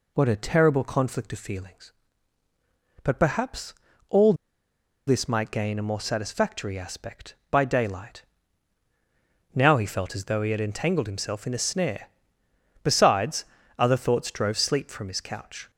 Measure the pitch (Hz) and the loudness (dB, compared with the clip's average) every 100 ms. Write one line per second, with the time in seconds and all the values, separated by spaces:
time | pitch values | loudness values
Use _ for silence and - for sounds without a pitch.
0 | _ - 131 104 - 165 160 135 - - | _ 0 2 2 0 4 4 4 0 0
1 | 131 - - - - 95 92 _ - _ | 0 -4 -8 -12 -8 -10 -10 _ -20 _
2 | _ _ _ _ _ _ _ _ _ - | _ _ _ _ _ _ _ _ _ -6
3 | - 131 160 - 254 - - - _ _ | -4 2 2 2 -6 -10 -14 -20 _ _
4 | _ 196 214 175 _ _ _ _ _ _ | _ 6 6 4 _ _ _ _ _ _
5 | - 127 - 113 110 113 104 104 107 104 | 0 0 2 -2 -2 -2 -2 -2 -2 -4
6 | - 110 104 - 214 - 104 95 90 - | -2 -4 -4 -2 -2 -2 -8 -8 -10 -12
7 | - - - _ _ 139 135 131 110 92 | -14 -16 -20 _ _ 0 2 0 0 -6
8 | 104 - _ _ _ _ _ _ _ _ | -12 -20 _ _ _ _ _ _ _ _
9 | _ _ _ _ _ 131 139 139 101 - | _ _ _ _ _ 4 6 6 2 -4
10 | 92 101 - 110 107 107 107 104 160 180 | -4 -8 -4 -2 0 -2 -4 -2 -2 0
11 | 104 98 - 104 - 123 - 185 165 101 | -2 -6 -6 -6 -6 -4 -4 -2 -4 -4
12 | - _ _ _ _ _ _ _ 151 - | -14 _ _ _ _ _ _ _ -2 6
13 | 180 101 117 - - _ _ - 123 127 | 6 6 0 -4 -10 _ _ 0 2 4
14 | - 120 - - 104 107 - 143 - - | 2 0 -2 -2 -2 0 0 -2 -2 -12
15 | 98 - - 107 - - - | -10 -10 -10 -12 -12 -18 -18